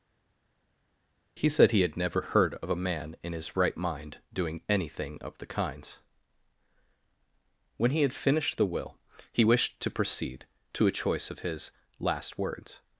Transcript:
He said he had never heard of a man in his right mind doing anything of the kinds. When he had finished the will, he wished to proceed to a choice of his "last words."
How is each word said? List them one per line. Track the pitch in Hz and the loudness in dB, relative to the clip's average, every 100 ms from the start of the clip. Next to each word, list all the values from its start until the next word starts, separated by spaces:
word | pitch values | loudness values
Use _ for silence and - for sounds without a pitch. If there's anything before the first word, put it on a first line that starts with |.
| _ _ _ _ _ _ _ _ _ _ _ _ _ - | _ _ _ _ _ _ _ _ _ _ _ _ _ 0
He | 151 | 2
said | - 117 | 6 6
he | 104 | 6
had | 90 85 | 2 0
never | 90 92 | -2 -2
heard | - 110 87 - | 2 2 2 -2
of | 87 | -4
a | 87 | -2
man | 92 82 78 82 | -2 -4 -6 -10
in | 87 | -8
his | 85 - 95 | -6 -4 0
right | 90 - | 0 0
mind | 87 73 76 - _ | -4 -4 -10 -16 _
doing | - 82 82 - | -4 -4 -4 -2
anything | 101 78 - 73 76 | -2 -2 -6 -8 -8
of | - - | -12 -12
the | - | -8
kinds. | - 85 71 - - _ _ _ _ _ _ _ _ _ _ _ _ _ _ _ _ _ - | -4 -4 -6 -14 -16 _ _ _ _ _ _ _ _ _ _ _ _ _ _ _ _ _ 0
When | 120 | 0
he | 151 | 2
had | 139 | 0
finished | - - 151 - - | 2 0 2 -2 0
the | 98 | 0
will, | 85 69 - _ - - | 0 -6 -14 _ -20 -4
he | - | 2
wished | 110 120 - _ | 6 4 2 _
to | - | -4
proceed | - 101 - 71 64 - _ _ | -2 0 0 -4 -8 -18 _ _
to | - 104 | 2 2
a | |
choice | - - 92 - | 2 -2 0 -2
of | 90 | -2
his | 90 80 - _ _ _ | -6 -6 -8 _ _ _
"last | 87 76 - - | -2 -2 -6 -4
words." | 95 - - - _ | -4 -6 -12 -18 _